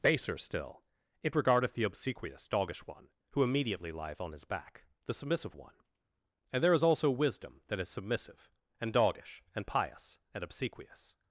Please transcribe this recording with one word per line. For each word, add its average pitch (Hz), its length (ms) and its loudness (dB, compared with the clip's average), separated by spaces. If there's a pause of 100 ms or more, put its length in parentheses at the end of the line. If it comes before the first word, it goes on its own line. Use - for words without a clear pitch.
Baser 143 360 2
still - 440 -6 (400)
it 156 140 -4
regardeth 123 400 4
the 113 80 0
obsequious, - 640 -4
doggish 95 400 -2
one, - 220 -16 (200)
who 139 140 2
immediately 120 480 0
lieth 78 280 -6
on 87 120 -4
his 76 120 -12
back, - 420 -8 (200)
the 120 80 -2
submissive 143 400 -2
one; - 220 -18 (760)
and 131 120 2
there 175 100 6
is 151 80 6
also 160 300 6
wisdom 123 560 -2
that 101 120 -2
is 90 80 -2
submissive, - 640 -4 (300)
and 113 120 -2
doggish, - 520 2 (100)
and 101 140 -6
pious, - 500 -4 (160)
and 101 100 -6
obsequious. - 720 -8 (160)